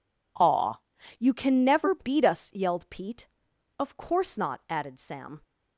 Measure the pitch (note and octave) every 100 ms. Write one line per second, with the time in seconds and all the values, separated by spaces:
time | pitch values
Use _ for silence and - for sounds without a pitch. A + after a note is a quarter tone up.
0 | _ _ _ - E3+ - G#2 A#2 _ _
1 | - - B3 - C4+ C4 B3+ D4+ F#4+ F4+
2 | A#3 D4 A#3 E3 - G3 F#3 F3 - -
3 | F#3+ A#3+ - _ _ _ _ - C#4 -
4 | - F4 F4+ - D#3+ B2 - D#3+ C#3 C3
5 | - C#3+ C3 D3+ _ _ _